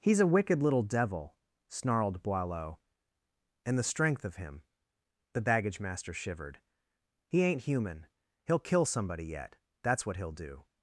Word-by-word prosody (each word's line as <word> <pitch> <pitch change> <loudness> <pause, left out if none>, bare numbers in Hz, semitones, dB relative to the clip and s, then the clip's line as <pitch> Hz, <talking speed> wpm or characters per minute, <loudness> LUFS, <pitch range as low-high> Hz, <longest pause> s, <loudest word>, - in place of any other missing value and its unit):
He's 210 0 +5
a 200 - +8
wicked 180 -3 +5
little 140 -4 +5
devil," 105 -8 -2 0.3
snarled 110 -7 -1
Boileau." 90 -5 -4 0.9
And 125 +1 +1
the 125 - +1
strength 155 -2 +1
of 90 -4 -8
him" 80 -5 -12 0.7
the 120 - -1
baggage 110 -4 +2
master 95 -3 -6
shivered" 80 -5 -8 0.7
he 180 +2 +4
ain't 180 -7 +2
human. 105 - -3 0.4
He'll 165 0 +4
kill 175 -2 +3
somebody 90 - -2
yet, 80 -2 -10 0.3
that's - - +1
what 100 -3 -4
he'll 95 -5 -7
do 75 -4 -13
105 Hz, 150 wpm, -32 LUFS, 85-135 Hz, 0.9 s, a